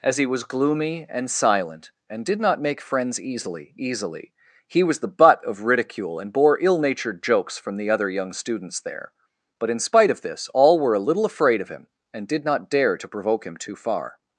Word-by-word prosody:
As 130 0 +1
he 140 - +3
was 130 -2 -3
gloomy 150 +5 -2
and 125 +1 -5
silent 80 -9 0 0.2
and 110 +2 -10
did 205 +2 -1
not 200 -8 +1
make 145 -1 -3
friends 125 -2 -2
easily 90 - -9
easily, 125 -5 -7 0.3
he 175 - +3
was 160 -4 0
the - - -5
butt 165 -4 +7
of 105 0 -7
ridicule 120 -8 -1
and 100 +3 -10
bore 145 +3 +5
ill 185 -1 +3
natured 130 - -2
jokes - - 0
from 100 - -8
the 105 +1 -5
other 110 -3 +1
young 95 -1 -5
students 105 -6 -6
there, - - -11 0.5
but 115 0 -3
in 115 - -1
spite 225 - +5
of - - -2
this, - - -8
all 150 +6 +7
were 140 - +2
a 100 -1 0
little 210 - +1
afraid 120 - +2
of 95 - -8
him - - -14 0.3
and 105 -2 -10
did 155 0 -3
not 145 - -1
dare 140 -1 +2
to - - -14
provoke 110 +1 -3
him 85 - -12
too - - -10
far. - - -6
125 Hz, 215 wpm, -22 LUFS, 105-150 Hz, 0.5 s, butt